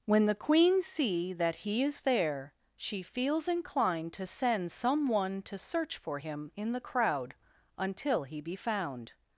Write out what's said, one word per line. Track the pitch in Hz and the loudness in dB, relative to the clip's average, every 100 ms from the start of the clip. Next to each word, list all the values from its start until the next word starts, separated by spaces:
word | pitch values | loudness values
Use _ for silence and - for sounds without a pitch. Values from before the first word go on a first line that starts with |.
When | - 214 | 4 6
the | 214 | 6
Queen | 208 - 311 349 381 | 2 4 6 8 6
see | - - 247 175 175 | 0 0 0 0 -2
that | 170 170 165 | 0 0 0
he | 208 220 | -2 0
is | 285 277 | 0 0
there, | 262 240 160 139 139 _ _ | 0 2 2 -2 -8 _ _
she | _ - 196 | _ -6 -6
feels | 180 - 254 311 320 | -6 -2 0 0 0
inclined | 349 330 285 214 165 165 | -2 -2 0 2 0 -4
to | - | -6
send | 185 - 247 220 175 | -8 -2 0 0 -2
some | - 247 294 285 | -2 0 2 2
one | 214 190 196 | 2 0 -4
to | - 196 | -8 -10
search | - 330 320 - | -4 -4 -4 -6
for | - 143 | -6 -6
him | 156 151 151 | -6 -8 -8
in | - 214 | -6 -4
the | 247 | -4
crowd | - 254 208 143 131 - _ _ _ - | -4 0 2 2 -4 -12 _ _ _ -4
until | 190 190 - 214 | -4 -2 0 0
he | 135 151 | 0 -8
be | 151 | -6
found. | 190 - 208 160 127 113 - _ | -6 -4 -2 -4 -6 -12 -18 _